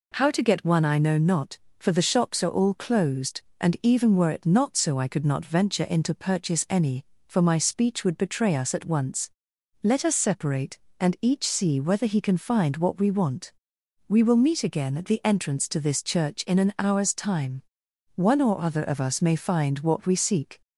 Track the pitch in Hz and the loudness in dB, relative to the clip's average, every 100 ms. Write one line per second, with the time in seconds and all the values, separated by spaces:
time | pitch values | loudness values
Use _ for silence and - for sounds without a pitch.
0 | _ - 277 302 233 180 165 170 156 147 | _ 0 0 2 2 2 2 2 4 2
1 | 156 156 160 180 139 - - _ - 170 | 2 4 2 0 -2 -12 -20 _ 0 0
2 | - 247 233 - - - 196 196 - 233 | 2 0 0 -2 -2 0 0 0 -2 0
3 | 156 131 131 - _ _ 180 170 233 247 | 0 -2 -6 -10 _ _ 0 2 2 4
4 | 240 185 165 - 165 208 277 - - 135 | 4 4 2 0 2 2 2 -2 -2 -2
5 | 131 147 147 143 165 165 202 - 156 165 | -2 -2 0 -2 0 0 0 -2 -2 0
6 | 151 165 - 185 - 165 - 190 147 131 | -2 -4 -2 -4 -2 -4 -2 0 0 -2
7 | - - _ 190 175 165 - - 240 - | -10 -20 _ 0 2 2 -2 0 -2 0
8 | 185 165 190 - 226 143 131 170 - 156 | -4 -2 -6 -2 0 0 -2 -6 -2 -2
9 | 131 - - _ _ _ _ _ 208 269 | -2 -6 -10 _ _ _ _ _ 0 0
10 | 339 - 214 170 147 135 135 - - _ | 0 -2 -2 -2 -2 -4 -6 -12 -20 _
11 | 180 180 233 277 - - 180 139 147 202 | -2 0 -2 -2 -4 -2 0 0 0 0
12 | 233 208 - 180 - 233 156 156 175 - | 0 0 0 -2 0 0 0 0 -2 0
13 | 202 196 160 127 - _ _ _ _ _ | -2 0 -2 -4 -10 _ _ _ _ _
14 | _ 214 226 233 269 339 190 151 135 143 | _ 2 4 4 4 2 -2 -2 -4 -4
15 | 180 220 214 202 - 139 - 160 147 139 | -2 0 2 0 -2 -4 -4 -2 -2 -2
16 | - 180 147 - - 185 196 - 202 202 | -2 -2 -2 -4 0 2 2 0 -2 0
17 | 196 - 208 175 135 131 _ _ _ _ | -2 -4 -4 -2 -4 -8 _ _ _ _
18 | _ - 185 285 254 196 170 151 - 139 | _ -2 2 2 2 0 -2 -2 -2 -2
19 | 131 - 170 160 - 170 143 139 160 160 | -2 0 0 0 0 0 0 -2 -2 -2
20 | 185 185 - 185 135 - _ | 0 -2 0 -2 -4 -14 _